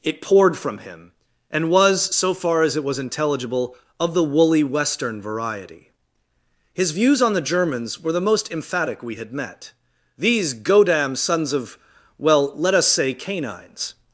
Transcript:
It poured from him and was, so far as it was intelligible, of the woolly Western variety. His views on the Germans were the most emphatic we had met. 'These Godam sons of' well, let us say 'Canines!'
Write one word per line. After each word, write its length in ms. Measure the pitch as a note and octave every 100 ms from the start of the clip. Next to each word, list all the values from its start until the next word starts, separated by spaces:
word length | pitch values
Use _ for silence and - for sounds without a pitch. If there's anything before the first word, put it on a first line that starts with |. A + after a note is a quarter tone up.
It 180 | D#3 D3+
poured 360 | - G3 F#3+ C#3+
from 220 | C3+ G2+
him 320 | G2 E2 F2+ _ _ _ _
and 220 | D#3 D#3+
was, 440 | F3+ G3 F#3+ -
so 200 | - F#3
far 280 | F3+ F3 E3
as 140 | D#3+ C3+
it 80 |
was 160 | C#3 C3+
intelligible, 760 | C3 - D3+ C#3 A#2+ B2 B2+ - _ _
of 140 | E3+
the 100 | E3+
woolly 400 | D#3 C#3+ E3 D#3+
Western 580 | C#3+ C#3+ C#3+ - B2+ G#2+
variety. 720 | G2+ A2 A2+ G#2 F2 E2 _ _ _ _ _ _ _ _ _
His 180 | - F#3
views 300 | D#3 B3 C#4
on 120 | A#3+
the 80 | G3
Germans 580 | C#3+ F3 F3 B2+ A#2 -
were 140 | E3
the 80 | E3+
most 300 | G3 G#3+ -
emphatic 500 | E3 - F3+ D3+ G#2+
we 120 | A#2+ G#2
had 180 | A2
met. 380 | C3+ A2+ - - _ _ _ _ _
'These 360 | G3 A#3 E3
Godam 640 | A2+ G#2 G3+ F#3 D#3+ C#3 B2+
sons 340 | - E3 D3
of' 260 | C#3 A#2 - _ _ _ _
well, 360 | D3+ D3+ C#3 D3
let 180 | F3
us 140 | F#3+ -
say 260 | - C3+
'Canines!' 840 | C3 - G3 B2+ F2 - - - - _